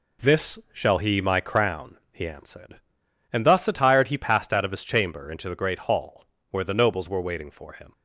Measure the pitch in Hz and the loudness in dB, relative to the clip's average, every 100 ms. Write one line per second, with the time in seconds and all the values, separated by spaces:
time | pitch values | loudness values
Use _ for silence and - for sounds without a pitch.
0 | _ _ 120 151 - - _ - 113 92 | _ _ 2 4 2 -6 _ -2 2 2
1 | 104 98 95 92 - 110 104 80 69 - | 2 2 2 0 2 0 0 -2 -12 -20
2 | _ _ 85 73 - - - - _ _ | _ _ -8 -8 -14 -16 -18 -20 _ _
3 | _ _ _ 120 120 185 - - 135 135 | _ _ _ 0 4 4 2 2 4 6
4 | 123 143 - 110 - 104 95 95 - 120 | 4 -2 0 -2 0 -4 -2 -8 -2 -2
5 | 92 76 71 87 95 85 95 90 - 98 | -2 -6 -12 -10 -8 -4 -4 -4 -2 -2
6 | - - _ _ _ 95 92 101 120 92 | -2 -20 _ _ _ -6 -2 2 2 0
7 | 87 95 90 85 73 - 76 - 80 _ | -6 -6 -4 -8 -10 -16 -18 -18 -20 _